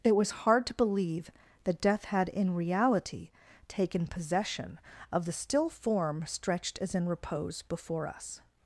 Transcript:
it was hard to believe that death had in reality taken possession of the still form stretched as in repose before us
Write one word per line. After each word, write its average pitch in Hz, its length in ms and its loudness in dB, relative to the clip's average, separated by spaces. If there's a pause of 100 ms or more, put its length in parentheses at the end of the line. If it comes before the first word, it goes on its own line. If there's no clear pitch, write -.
it 220 120 6
was - 260 2
hard 240 240 4
to - 80 -8
believe 190 560 0 (360)
that 175 160 0
death 208 240 2
had 185 240 2
in 185 260 0
reality 180 760 0 (380)
taken 175 400 0
possession 175 720 -4 (320)
of 170 140 0
the 170 60 -4
still 302 380 0
form 165 560 -2
stretched - 540 -4
as 180 160 -4
in 175 120 0
repose 165 540 -6
before 160 460 -6
us - 340 -12 (240)